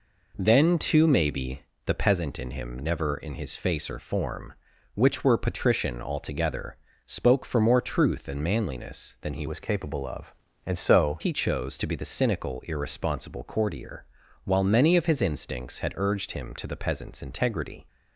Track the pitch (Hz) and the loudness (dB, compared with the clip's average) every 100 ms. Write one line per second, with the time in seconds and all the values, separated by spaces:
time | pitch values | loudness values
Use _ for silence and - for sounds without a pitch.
0 | _ _ _ - 95 120 165 175 - 156 | _ _ _ 0 4 6 6 2 4 4
1 | 160 117 73 67 64 65 _ _ - - | 6 4 4 0 -4 -8 _ _ -4 2
2 | 110 90 78 - 64 65 60 62 76 82 | 2 2 0 -4 -8 -6 -6 -6 -2 -2
3 | 78 71 76 73 71 - 95 78 - 62 | -2 -4 -6 -6 -4 -2 0 0 -2 -6
4 | - 98 69 50 55 - _ _ _ - | -4 -2 -2 -6 -10 -18 _ _ _ 2
5 | 127 - 139 113 - - 127 113 76 60 | 2 2 2 2 2 0 0 0 -2 -6
6 | 58 73 - 71 80 64 - - _ _ | -6 -6 -4 -2 -2 -2 -10 -14 _ _
7 | - - 120 127 - 120 110 123 - - | -6 2 4 4 2 2 4 4 2 2
8 | 139 67 - 71 80 107 92 64 53 - | 2 0 -4 -2 0 0 -2 -4 -6 -4
9 | - - 78 69 73 76 - 104 76 71 | -6 -4 -6 -4 -6 -6 -2 -2 -2 -4
10 | 65 65 - _ _ _ - 92 - 104 | -4 -8 -12 _ _ _ -4 -2 6 6
11 | 76 78 185 151 - 69 65 - 80 80 | 6 0 -2 -2 0 -2 -2 -4 -2 -2
12 | - - 127 92 71 64 - 76 71 - | 0 2 2 0 -4 -6 -6 -4 -4 -2
13 | 82 73 80 - - - 107 71 - - | -2 -2 -6 -10 -4 -2 0 -2 -10 -14
14 | - _ _ - - 95 95 110 156 175 | -18 _ _ -14 0 2 4 6 6 4
15 | - 139 90 73 - 64 62 - 76 - | 2 2 2 0 -4 -8 -6 -4 -4 -2
16 | 98 104 - - 58 57 73 71 - 76 | -2 0 -4 -6 -8 -8 -8 -4 -2 -2
17 | 57 - 71 - 123 98 - 52 - _ | -4 -8 -8 -2 -2 -2 -6 -10 -18 _
18 | _ | _